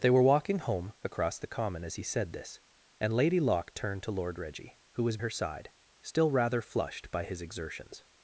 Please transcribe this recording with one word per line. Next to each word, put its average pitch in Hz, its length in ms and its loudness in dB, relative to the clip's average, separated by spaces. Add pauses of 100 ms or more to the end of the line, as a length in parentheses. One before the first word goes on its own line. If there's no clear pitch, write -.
They 127 80 6
were 127 140 8
walking 147 340 4
home 98 360 -2 (100)
across - 340 -2
the - 160 -10
common 92 300 -4
as 82 120 -8
he 104 80 -8
said 98 300 -2
this, - 260 -12 (400)
and 110 140 0
Lady 160 260 4
Locke 107 360 2
turned 98 280 -4
to - 80 -4
Lord 90 280 -2
Reggie, - 400 -10 (140)
who 123 100 0
was 117 160 2
her 113 120 -4
side, 78 380 -6 (320)
still 160 300 2
rather 120 320 2
flushed - 480 -4
by 87 120 -2
his 87 200 -6
exertions. - 640 -10 (180)